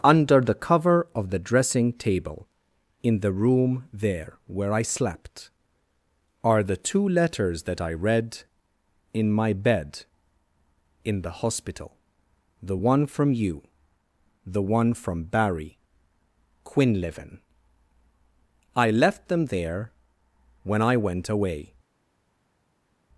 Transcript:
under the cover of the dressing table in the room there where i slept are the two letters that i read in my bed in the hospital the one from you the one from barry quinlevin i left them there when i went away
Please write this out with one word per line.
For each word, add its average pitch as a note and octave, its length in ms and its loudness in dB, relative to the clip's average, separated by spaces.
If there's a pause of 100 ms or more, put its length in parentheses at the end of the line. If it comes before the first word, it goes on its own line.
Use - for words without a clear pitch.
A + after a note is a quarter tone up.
under C#3+ 380 6
the A#2 140 2
cover E3+ 580 2
of G2+ 160 -4
the F#2+ 100 -2
dressing A#2+ 540 0
table F#2 540 -4 (560)
in A2+ 160 2
the G2+ 120 0
room B2+ 640 2
there G2 440 -4 (100)
where G2 260 -2
i G#2+ 80 0
slept - 720 -6 (920)
are A2 200 4
the F#2+ 140 -2
two G3+ 300 -2
letters D#3+ 560 0
that F2+ 160 -6
i E2 140 -4
read A2+ 500 -2 (720)
in G#2+ 180 0
my G#2+ 220 2
bed G2 520 -2 (1000)
in G#2 160 -2
the E2+ 220 -10
hospital - 540 -8 (680)
the F#2+ 140 -4
one C3 320 2
from C#3+ 260 0
you F#2+ 300 -2 (840)
the G2 160 -2
one A#2 320 2
from E2+ 320 -6
barry F2+ 540 -2 (840)
quinlevin F#2+ 760 -2 (1400)
i A#2 140 4
left C#3 360 2
them E3+ 200 0
there F#2 440 -6 (720)
when G#2+ 180 0
i B2 140 2
went F#2 320 -2
away F#2 460 -4 (1400)